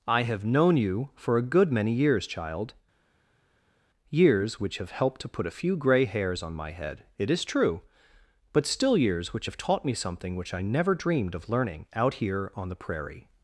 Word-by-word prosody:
"I 120 +1 +4
have 115 -4 -3
known 150 +9 +5
you 115 +4 -1
for 120 -2 +1
a 120 - +2
good 175 +7 +5
many 110 -1 +1
years, 140 +4 +3
child; 80 -1 -7 1.3
years 115 - +4
which 100 - -4
have 90 - -9
helped 130 +4 -1
to - - -8
put - - -5
a - - -7
few 185 +3 -1
grey 130 -4 +5
hairs 95 -7 -3
on 80 0 -8
my 75 -1 -8
head, 85 +2 -10
it 100 - -2
is 170 +2 +2
true, 285 - +1 0.7
but - - +3
still 265 -3 +3
years 90 - +1
which - - -4
have - - -7
taught - - -1
me - - 0
something 90 0 -5
which 90 0 -8
I 95 - -4
never 170 - +2
dreamed 150 - -1
of 85 0 -11
learning 115 -9 -2
out 130 +4 +1
here 95 -3 -3
on 95 -3 -8
the 90 - -8
prairie. - - -9
115 Hz, 200 wpm, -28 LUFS, 95-140 Hz, 1.3 s, known